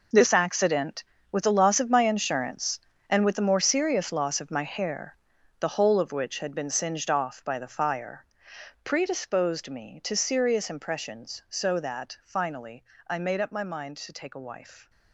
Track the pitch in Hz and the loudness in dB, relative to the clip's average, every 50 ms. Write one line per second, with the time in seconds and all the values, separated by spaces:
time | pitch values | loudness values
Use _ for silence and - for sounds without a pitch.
0 | _ _ - 208 240 - 220 185 175 180 - - 190 175 160 143 139 160 - - | _ _ 6 8 8 8 6 4 4 2 0 0 2 2 2 2 0 -2 -6 -12
1 | - _ _ _ _ _ - 196 - 220 208 196 185 196 208 240 262 233 247 247 | -18 _ _ _ _ _ -4 2 2 4 6 6 6 6 6 4 2 4 4 4
2 | 233 220 214 208 - - 165 135 127 - - - - - - - _ _ _ _ | 4 4 2 0 -2 -2 -2 -2 -2 -4 -6 -6 -6 -6 -6 -8 _ _ _ _
3 | _ _ 202 202 208 202 196 - 208 196 190 190 185 - - 269 302 320 277 196 | _ _ 2 4 4 2 2 2 2 4 4 4 4 2 2 2 2 2 0 0
4 | 170 - 170 156 143 143 147 - 147 - 160 143 147 - - - 196 165 143 - | 0 -2 -2 -2 -2 0 -2 -4 -6 -4 -4 -4 -4 -4 -6 -4 -4 -4 -4 -6
5 | - - - _ _ _ _ _ _ _ _ _ - 160 - - 208 214 214 196 | -10 -14 -18 _ _ _ _ _ _ _ _ _ -4 -2 2 4 4 6 6 4
6 | 165 147 147 139 131 120 - - 156 147 143 151 143 143 135 - 175 165 165 156 | 2 0 -2 -4 -4 -4 -6 -8 -8 -6 -6 -6 -6 -2 -2 -2 -2 -2 -4 -4
7 | - - 151 143 131 127 - - _ - 135 123 123 - - - 151 151 139 123 | 0 0 2 2 0 -2 -8 -8 _ -6 -4 -4 -6 -8 -2 0 0 0 0 -2
8 | 120 110 - - _ _ _ _ _ - - - - - _ _ _ - 285 320 | -6 -12 -14 -16 _ _ _ _ _ -20 -20 -18 -18 -20 _ _ _ -2 0 0
9 | 370 359 359 - - _ - 185 180 175 165 156 - 135 139 123 110 113 127 156 | 0 0 -2 -6 -4 _ 2 2 2 2 0 -4 -8 -10 -10 -10 -12 -14 -18 -12
10 | - - 214 214 - - 262 262 247 247 233 214 196 - 165 147 - - 165 151 | -6 -4 -2 -2 -2 0 0 2 2 2 2 0 -2 -4 -8 -8 -6 -6 -6 -6
11 | - - 110 113 - - - - _ _ - - - 190 180 175 151 135 120 123 | -6 -10 -12 -14 -14 -14 -16 -16 _ _ -8 -2 0 0 0 0 -2 -4 -6 -6
12 | 131 _ - - _ _ - 196 180 165 151 127 117 113 117 123 _ _ - - | -8 _ -14 -20 _ _ -4 -2 -2 -2 -4 -8 -12 -14 -16 -18 _ _ -20 -20
13 | _ - 175 170 175 185 190 190 208 202 208 208 202 190 170 151 143 143 147 - | _ -6 -6 -4 -2 -2 0 0 -2 -4 -4 -6 -6 -6 -6 -8 -8 -8 -10 -12
14 | - - 160 - - 139 - 135 131 120 117 - - - - - - _ _ _ | -14 -14 -14 -14 -14 -12 -12 -12 -12 -12 -14 -14 -16 -20 -20 -20 -20 _ _ _
15 | _ _ | _ _